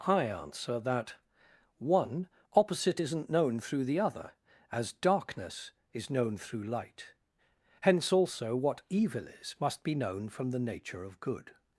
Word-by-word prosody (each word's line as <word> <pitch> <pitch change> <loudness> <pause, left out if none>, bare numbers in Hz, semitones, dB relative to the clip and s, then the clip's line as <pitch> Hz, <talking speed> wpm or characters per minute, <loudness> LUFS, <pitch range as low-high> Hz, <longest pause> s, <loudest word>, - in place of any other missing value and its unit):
I 190 -2 +6
answer 120 -1 -4
that, 120 -1 -1 0.6
One 175 +3 +2 0.3
opposite 185 -4 +5
isn't 160 -2 -2
known 155 -8 +3
through 135 +3 -1
the 140 - +1
other, - - -1 0.4
as 115 -3 -2
darkness 190 +2 0 0.2
is 115 - -7
known 120 -6 +1
through 105 +3 -7
light. 110 -2 -7 0.7
Hence 185 -2 +6
also 165 -11 +3
what 130 0 +1
evil 210 +3 +1
is 420 -1 -10
must - - -1
be 155 -4 0
known 110 -6 -3
from 125 +5 -4
the 125 - -2
nature 110 -6 -5
of 95 -1 -14
good. - - -6
130 Hz, 150 wpm, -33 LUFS, 115-180 Hz, 0.7 s, I